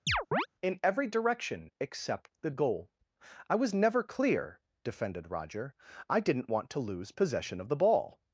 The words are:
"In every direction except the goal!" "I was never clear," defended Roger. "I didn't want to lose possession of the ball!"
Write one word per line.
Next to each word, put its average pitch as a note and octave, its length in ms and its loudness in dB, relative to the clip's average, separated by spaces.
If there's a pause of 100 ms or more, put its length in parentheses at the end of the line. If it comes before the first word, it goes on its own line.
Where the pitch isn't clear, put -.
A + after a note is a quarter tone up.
(600)
"In F#3 220 0
every G3+ 240 4
direction A3+ 640 -2 (120)
except - 480 -6 (120)
the D#3+ 80 -2
goal!" B2 400 0 (600)
"I F3+ 60 4
was A3+ 180 2
never A3 300 4
clear," A3 580 0 (240)
defended F2+ 440 -4
Roger. F2+ 460 -6 (340)
"I C3+ 120 4
didn't C#3 260 0
want A2 220 0
to - 100 -4
lose G2 320 -4
possession G#2+ 480 0
of F#2+ 80 -8
the C#3 80 0
ball!" F#3+ 460 2 (120)